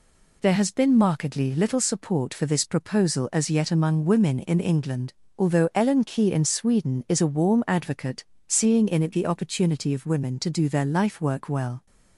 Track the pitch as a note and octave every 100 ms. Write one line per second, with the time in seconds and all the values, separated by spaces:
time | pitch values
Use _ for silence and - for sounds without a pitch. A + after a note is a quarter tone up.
0 | _ _ _ _ G3 F#3 G3+ - C4+ B3
1 | G3+ D#3 D3 C#3+ C3+ C3+ G#3+ B3+ - G3
2 | - E3+ B2+ - D3 D3 - - - G#3
3 | F3+ C#3+ B2+ E3 D3+ D#3 D#3 E3 D#3 D#3
4 | D#3 A3+ F3+ C3 - E3+ - D#3+ C#3 B2+
5 | B2+ _ - - F#3 E3+ E3 G3 A#3+ C#4
6 | A#3 - G#3 D#3 D#3 - A#3 A#3 C#3+ B2+
7 | - E3+ E3 D3 F3 A3+ - F3+ - C#3
8 | C3+ B2+ - - _ - A3 A3+ G#3 E3+
9 | D#3+ F3 E3+ F3 F3 - F3 D3+ D3 C#3
10 | D#3 D#3 C3 B2+ F3+ D#3+ D3+ C#3+ C#3 E3+
11 | G#3 - D3+ C3+ - C#3 B2+ B2 _ _
12 | _